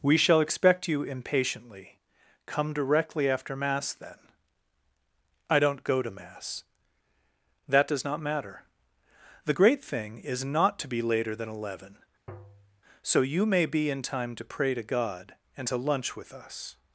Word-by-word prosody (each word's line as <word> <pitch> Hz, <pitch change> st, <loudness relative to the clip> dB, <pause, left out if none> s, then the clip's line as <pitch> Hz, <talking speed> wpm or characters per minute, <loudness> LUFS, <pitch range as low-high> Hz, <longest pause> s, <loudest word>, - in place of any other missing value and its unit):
We 145 Hz, +3 st, +6 dB
shall 160 Hz, 0 st, +7 dB
expect 180 Hz, +3 st, +4 dB
you 150 Hz, -3 st, 0 dB
impatiently. 125 Hz, -6 st, -4 dB, 0.5 s
Come 150 Hz, 0 st, -3 dB
directly 150 Hz, 0 st, +1 dB
after 130 Hz, +1 st, -2 dB
mass, 140 Hz, 0 st, -1 dB
then."" -, -, -15 dB, 1.3 s
I 150 Hz, -3 st, +6 dB
don't 145 Hz, -2 st, +1 dB
go 130 Hz, -, +1 dB
to 120 Hz, -, -5 dB
mass."" 95 Hz, -3 st, -9 dB, 1.0 s
That 140 Hz, +1 st, +6 dB
does 145 Hz, -3 st, -1 dB
not 145 Hz, +2 st, -3 dB
matter. 145 Hz, -10 st, -5 dB, 0.8 s
The 150 Hz, -, +2 dB
great 220 Hz, -, +6 dB
thing 110 Hz, 0 st, -6 dB
is 125 Hz, +1 st, -4 dB
not 150 Hz, +4 st, +2 dB
to 140 Hz, -, -4 dB
be 120 Hz, -2 st, -2 dB
later 115 Hz, -1 st, 0 dB
than 110 Hz, 0 st, -7 dB
eleven, 100 Hz, -2 st, -10 dB, 1.1 s
so -, -, +4 dB
you 160 Hz, +10 st, +1 dB
may 185 Hz, -6 st, +4 dB
be 155 Hz, -1 st, 0 dB
in 135 Hz, -1 st, -5 dB
time 120 Hz, -3 st, -4 dB
to 115 Hz, -, -9 dB
pray 135 Hz, +3 st, -1 dB
to 120 Hz, -3 st, -5 dB
God 105 Hz, -6 st, -4 dB, 0.2 s
and 130 Hz, -3 st, -8 dB
to 125 Hz, +1 st, 0 dB
lunch 135 Hz, 0 st, -1 dB
with -, -, -14 dB
us. -, -, -11 dB
135 Hz, 155 wpm, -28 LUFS, 115-150 Hz, 1.3 s, shall